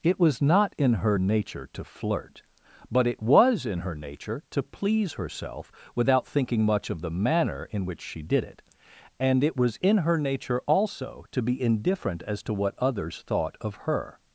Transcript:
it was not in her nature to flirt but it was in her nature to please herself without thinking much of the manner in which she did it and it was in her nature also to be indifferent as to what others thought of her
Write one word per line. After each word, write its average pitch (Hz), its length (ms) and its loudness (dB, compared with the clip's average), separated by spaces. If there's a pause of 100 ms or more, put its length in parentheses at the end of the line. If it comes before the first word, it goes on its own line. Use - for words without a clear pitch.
it 175 160 2
was 156 220 4
not 180 380 4
in 131 160 4
her 101 240 2
nature 95 560 0
to - 100 -8
flirt - 580 -6 (480)
but 120 180 2
it - 140 -4
was 160 440 4
in 92 140 -2
her 85 160 -6
nature 76 560 -8
to 139 100 0
please 208 520 -4
herself 76 580 -10 (240)
without 123 300 2
thinking 120 380 0
much 107 260 2
of 85 120 -4
the 82 80 -4
manner 101 640 0
in 98 140 -2
which 90 180 -6
she - 200 -10
did 113 220 0
it - 180 -16 (580)
and 131 240 2
it 151 120 0
was 123 220 2
in 202 220 2
her 160 200 0
nature 135 480 -2
also 151 640 -2
to - 100 0
be 123 180 0
indifferent 113 640 0
as 104 200 -6
to 107 100 -4
what 98 240 -2
others 107 460 -4
thought 85 380 -2
of 101 140 -6 (120)
her 120 320 -4 (140)